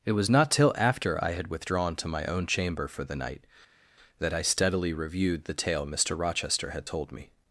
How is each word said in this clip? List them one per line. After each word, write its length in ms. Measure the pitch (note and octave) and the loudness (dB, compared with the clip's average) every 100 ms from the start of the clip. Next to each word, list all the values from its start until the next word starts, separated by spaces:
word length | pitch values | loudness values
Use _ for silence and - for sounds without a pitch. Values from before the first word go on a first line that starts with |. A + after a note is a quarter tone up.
It 100 | - | 2
was 180 | G#2+ G2+ | 2 6
not 200 | C3+ D3+ | 6 6
till 240 | - C#3+ - | 6 4 6
after 440 | A#2 B2+ F#2 D#2+ | 2 2 -2 0
I 100 | E2+ | -2
had 160 | F2 F2+ | -2 -4
withdrawn 460 | D#2+ - F2+ F2 E2+ | -6 -2 0 0 -2
to 100 | E2+ | -4
my 160 | D#2 | -4
own 220 | - F#2 F2 | -2 -2 -2
chamber 420 | - F2+ E2 C#2+ | 0 -2 -2 -6
for 160 | - | -6
the 140 | C#2+ C#2+ | -6 -4
night, 260 | B1+ C#2+ - - - _ _ _ - _ | -6 -8 -16 -20 -20 _ _ _ -20 _
that 140 | E2+ | -2
I 100 | E2 | 0
steadily 500 | - - F#2+ F#2 F2 | 0 2 4 4 0
reviewed 520 | D#2 D#2+ F2+ F#2 E2 - | -2 -4 0 2 0 -4
the 100 | D#2 | -4
tale 320 | - D#2 C#2+ | 0 -2 -2
Mister 280 | D2+ - E2 | -2 -2 0
Rochester 540 | E2+ E2 - - - | -2 -2 -4 -4 -4
had 160 | D2+ | -8
told 300 | - E2 C#2+ | -6 -6 -6
me. 160 | A1+ C2 _ _ | -10 -16 _ _